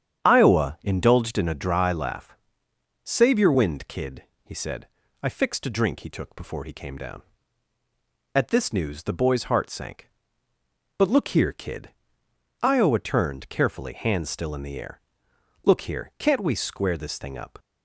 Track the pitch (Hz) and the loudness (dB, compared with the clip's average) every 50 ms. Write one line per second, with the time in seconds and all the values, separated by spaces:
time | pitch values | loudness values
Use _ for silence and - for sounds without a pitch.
0 | _ _ _ _ _ - 233 254 214 131 92 80 73 69 73 _ - 101 95 90 | _ _ _ _ _ 4 6 8 8 8 6 6 2 -2 -6 _ -4 -2 -2 4
1 | 85 117 123 123 117 117 - 107 90 85 80 71 92 92 87 90 92 90 87 80 | 6 6 6 6 2 0 -2 0 0 0 -2 -2 -2 0 0 2 2 0 0 -2
2 | 71 62 - - - _ - _ _ _ _ _ _ _ _ _ _ _ _ _ | -4 -6 -6 -8 -14 _ -20 _ _ _ _ _ _ _ _ _ _ _ _ _
3 | _ - - - 233 262 269 208 208 170 139 131 110 87 73 67 - - - 95 | _ -10 2 4 4 4 6 4 4 6 6 6 4 2 0 -4 -8 -10 -8 -8
4 | 78 65 65 69 _ _ _ _ _ _ - - - 80 67 57 - _ _ _ | -8 -8 -10 -14 _ _ _ _ _ _ -12 -8 -6 -6 -8 -8 -10 _ _ _
5 | _ _ _ _ - 131 - - 269 - - - - 135 104 113 117 92 71 - | _ _ _ _ -6 -6 -2 -2 -2 -2 -2 -8 -8 -6 -2 0 0 0 -2 -6
6 | - 80 - - 71 _ _ - 82 - - 73 69 78 71 - - 71 67 67 | -12 -12 -10 -10 -12 _ _ -16 -12 -10 -8 -8 -8 -10 -12 -12 -12 -12 -10 -10
7 | 65 60 50 - _ _ _ _ _ _ _ _ _ _ _ _ _ _ _ _ | -12 -12 -12 -16 _ _ _ _ _ _ _ _ _ _ _ _ _ _ _ _
8 | _ _ _ _ _ _ _ 139 127 _ - 240 - - - 95 80 73 73 78 | _ _ _ _ _ _ _ 0 0 _ 0 0 0 0 -2 -2 -2 -2 -6 -8
9 | - - 92 85 127 127 127 120 - - 123 104 - - - - 76 50 - - | -6 -6 -2 0 2 2 2 0 0 0 0 0 0 -2 -10 -12 -12 -12 -14 -18
10 | _ _ _ _ _ _ _ _ _ _ _ _ _ _ _ _ _ _ _ - | _ _ _ _ _ _ _ _ _ _ _ _ _ _ _ _ _ _ _ 0
11 | 190 175 226 285 - - - 170 101 73 - - - - 58 52 - - _ _ | 0 4 4 0 0 2 2 2 2 2 -2 -8 -10 -10 -10 -10 -14 -18 _ _
12 | _ _ _ _ _ _ _ _ _ _ _ _ - 254 277 262 214 156 120 98 | _ _ _ _ _ _ _ _ _ _ _ _ 0 2 2 4 4 4 2 0
13 | _ - - 123 90 76 69 67 - - - - 143 113 - - 67 64 - - | _ 0 0 0 0 0 -4 -10 -14 -10 -2 0 0 0 0 -6 -12 -12 -12 -4
14 | - 117 104 90 80 - - - 85 78 73 71 71 71 69 65 53 50 - _ | -2 -2 0 0 -2 -6 -6 -6 -6 -6 -6 -6 -8 -8 -8 -10 -10 -12 -14 _
15 | _ _ _ _ _ _ _ _ _ _ _ _ _ 208 190 - - - 78 65 | _ _ _ _ _ _ _ _ _ _ _ _ _ 2 2 2 0 -6 -6 -6
16 | 55 - _ _ - 302 285 226 202 170 123 - - - - - 98 95 85 76 | -8 -12 _ _ 0 0 0 2 0 -2 -2 -2 -6 -10 -4 -2 -2 -2 -2 -2
17 | 76 76 - - - 71 67 62 53 - _ - _ _ _ _ | -6 -10 -10 -10 -10 -10 -10 -12 -12 -14 _ -20 _ _ _ _